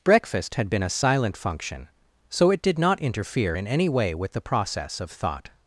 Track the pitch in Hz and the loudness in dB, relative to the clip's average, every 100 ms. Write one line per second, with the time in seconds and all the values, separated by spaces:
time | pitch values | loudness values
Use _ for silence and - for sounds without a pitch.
0 | - 226 - 95 - - 101 107 92 - | 8 6 6 -4 -2 -4 0 0 0 2
1 | 135 135 113 - - 80 - 67 64 _ | 2 2 0 -2 -6 -6 -8 -10 -14 _
2 | _ _ _ - 180 196 190 160 175 196 | _ _ _ 2 4 4 0 2 0 0
3 | 143 107 95 135 95 82 101 143 180 131 | -2 -4 -4 0 0 -2 -2 0 2 2
4 | 101 80 95 - - 120 98 - 71 - | 0 -2 -4 -6 -2 -2 -2 -6 -8 -8
5 | 87 - 95 71 - _ | -10 -6 -6 -6 -12 _